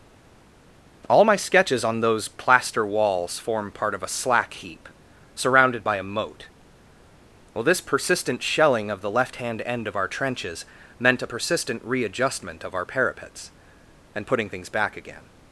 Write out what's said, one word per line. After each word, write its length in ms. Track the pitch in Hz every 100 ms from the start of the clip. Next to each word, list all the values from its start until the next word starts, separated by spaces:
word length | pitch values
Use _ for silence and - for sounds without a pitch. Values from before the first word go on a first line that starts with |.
| _ - - - - - - - - - -
All 140 | 131
my 140 | 220 202
sketches 480 | - 185 185 123
on 160 | 113 113
those 280 | 113 110 -
plaster 580 | - - 127 - - 107
walls 520 | 104 107 92 87 -
form 340 | - 110 101
part 200 | - 107
of 100 | 98
a 60 | 92
slack 460 | - 131 120 -
heap, 340 | - 87 80 - - - - -
surrounded 500 | - 131 131 131 120
by 120 | 107 101
a 60 |
moat. 460 | 95 104 87 - - - - - - - - - - - -
Well, 120 | 104
this 160 | 120 -
persistent 640 | - 139 - 180 - 123
shelling 480 | - - 156 120 104
of 120 | 101
the 80 | 104
left 260 | 113 127 -
hand 240 | 120 110 110
end 200 | 123 107
of 100 | 98
our 120 | 92
trenches 560 | - 135 123 92 82 - - - -
meant 240 | 123 127
a 40 |
persistent 600 | 123 117 - 170 - 117
readjustment 760 | 110 127 107 95 131 - 92 82
of 100 | 92
our 140 | 90 90
parapets, 640 | 131 113 - - - - - - - - - -
and 140 | 104 101
putting 200 | 123 104
things 200 | 92 -
back 280 | 110 101 -
again. 360 | 78 73 - - -